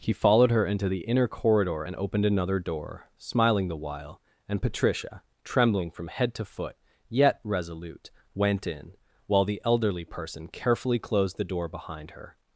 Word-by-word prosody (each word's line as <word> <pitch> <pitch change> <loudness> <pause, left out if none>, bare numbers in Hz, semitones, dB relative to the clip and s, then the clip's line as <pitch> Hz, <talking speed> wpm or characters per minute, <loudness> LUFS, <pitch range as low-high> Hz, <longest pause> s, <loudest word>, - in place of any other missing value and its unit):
He - - +1
followed 115 +4 +6
her 110 -3 +3
into 100 -1 -1
the 95 -1 -2
inner 120 +5 +2
corridor 100 -10 +1
and 90 +4 -7
opened 100 +1 -1
another 95 -2 +1
door, 80 -3 -8
smiling 115 -5 +2
the 85 -2 -5
while, 75 -1 -9 0.3
and - - -3
Patricia, - - -1 0.2
trembling 100 - +2
from 85 +1 -10
head 120 +6 -2
to 110 - -5
foot, - - -9 0.3
yet 140 +4 +4
resolute, 85 -6 -6 0.2
went 100 0 +1
in, 80 -4 -7 0.3
while 100 -1 +4
the 105 +1 -4
elderly 110 -7 +1
person 80 -1 -10
carefully 120 0 0
closed 100 -4 -1
the - - -1
door 90 -3 -4
behind 80 -1 -11
her. - - -17
100 Hz, 165 wpm, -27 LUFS, 85-110 Hz, 0.3 s, followed